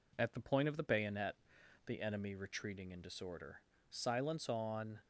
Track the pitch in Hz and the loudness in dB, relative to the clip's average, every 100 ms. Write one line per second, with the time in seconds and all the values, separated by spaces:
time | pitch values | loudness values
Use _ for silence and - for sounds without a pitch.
0 | _ - 117 - - 139 151 151 160 107 | _ 0 0 0 2 4 4 0 4 4
1 | 104 101 98 - - - - - - - | 4 2 0 -2 -16 -20 -20 -14 -6 -2
2 | 107 104 101 98 98 - 107 98 92 90 | 0 0 -2 -4 -6 -4 -4 -4 -6 -8
3 | 90 - 92 80 71 - _ _ _ - | -10 -6 -6 -6 -8 -12 _ _ _ -2
4 | 123 120 143 160 - 117 110 110 110 110 | 2 2 2 -2 0 0 0 -2 -4 -6